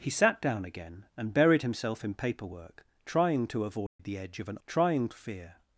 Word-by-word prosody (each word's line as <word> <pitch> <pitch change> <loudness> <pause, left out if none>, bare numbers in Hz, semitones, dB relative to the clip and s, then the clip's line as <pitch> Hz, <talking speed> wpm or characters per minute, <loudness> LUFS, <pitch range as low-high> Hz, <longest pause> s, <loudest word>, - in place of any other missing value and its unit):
He - - -4
sat 210 +11 +4
down 115 -10 -1
again 90 +2 -14
and 110 -2 -6
buried 155 +4 +7
himself 115 -3 -4
in 100 - -4
paperwork, 100 -7 -7 0.2
trying 160 -8 +2
to 110 -4 -3
avoid 105 0 -8
the 100 -1 -7
edge 95 -2 -11
of - - -8
an 100 +1 -8
trying 160 -7 +2
fear. 90 -6 -12
110 Hz, 185 wpm, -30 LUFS, 95-140 Hz, 0.2 s, buried